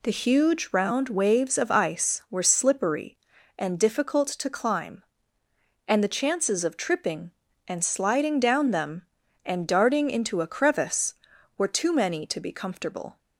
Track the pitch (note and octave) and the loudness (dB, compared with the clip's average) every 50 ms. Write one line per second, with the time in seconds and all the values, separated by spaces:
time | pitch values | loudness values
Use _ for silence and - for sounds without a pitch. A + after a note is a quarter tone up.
0 | - A3+ G3+ - - A#3+ B3+ C#4+ D4+ D#4+ E4 D#4+ - - - F#3 F#3+ A3 A#3+ C4 | -2 -4 -4 -2 2 2 4 4 4 4 2 0 -4 0 0 0 0 2 0 -2
1 | C4+ B3+ A3 F#3+ G3 G#3 A3 B3 C4+ C4 - - A#3+ A3+ - G#3 F#3+ D#3 E3 - | -2 -2 0 0 2 4 4 2 2 0 -2 -2 0 2 2 2 2 2 -2 -4
2 | - - - - - _ A3+ F#3 F3 - - - - C4 C#4 C4+ - E3+ D3+ - | -4 -4 -4 -6 -8 _ -6 -2 0 2 2 2 2 2 0 2 -2 -2 -2 -4
3 | - - _ _ _ _ _ - _ _ _ - - F#3 F3+ E3+ A3 A3 A3 - | -8 -12 _ _ _ _ _ -20 _ _ _ -6 -4 -4 0 2 2 2 2 -2
4 | C#4+ - - C#4+ C#4+ C#4+ - - - C4+ C#4 - - A#3 G3+ E3+ D#3 - - - | -4 0 0 0 0 0 -4 -6 -8 -8 -8 -4 -2 -2 -2 -2 -4 -8 -16 -20
5 | _ _ _ _ _ _ _ _ _ _ _ _ _ _ _ _ _ - G#3+ G#3 | _ _ _ _ _ _ _ _ _ _ _ _ _ _ _ _ _ 2 2 2
6 | G3+ G3 - - - C#4+ E4+ F4 - - G#3 F3 F3 D#3+ - - - - F4 F4 | 4 0 -2 -2 -2 -2 -2 -2 -2 -2 -2 0 -2 -4 -4 -4 -2 -2 -2 0
7 | - F3+ D#3+ D#3+ E3+ E3+ _ _ _ _ _ _ _ - F#3 E3+ E3 - - - | 0 -6 -6 -4 -10 -14 _ _ _ _ _ _ _ -10 -6 -4 -2 -4 -2 0
8 | F#3+ G3 A#3 C#4 D4 D4+ D4+ C#4 A#3+ A#3+ B3 D4 D4+ B3+ G3+ D#3+ D3+ D3 D#3 F3+ | 0 2 2 2 0 0 0 2 2 4 4 4 2 2 2 0 -2 -4 -8 -12
9 | _ _ _ _ _ _ _ _ _ - F#3 F3+ E3+ D#3 F3+ F#3 G#3+ B3+ C#4 D4 | _ _ _ _ _ _ _ _ _ -4 -4 -4 0 2 4 6 6 6 4 2
10 | D4 C#4 - A#3 A3+ - - F3 D#3+ - - - C#4 D4+ D4 - C3+ - - - | 0 0 0 -2 -2 -2 -2 -2 -2 -4 -2 2 2 4 4 2 -2 -2 -2 -4
11 | - - - _ _ _ - - _ _ _ - G3 G3 - - - E4+ F4 C#4+ | -4 -4 -6 _ _ _ -20 -20 _ _ _ -2 -2 0 0 0 0 2 2 2
12 | G3+ F3+ E3+ D#3 D3+ - - - E3+ E3+ E3+ - - F#3+ F3+ - - D#3+ - - | 2 2 -2 -4 -6 -8 -8 -6 -6 -8 -8 -8 -10 -10 -8 -6 -8 -8 -8 -8
13 | D2+ - - _ _ _ _ | -12 -12 -14 _ _ _ _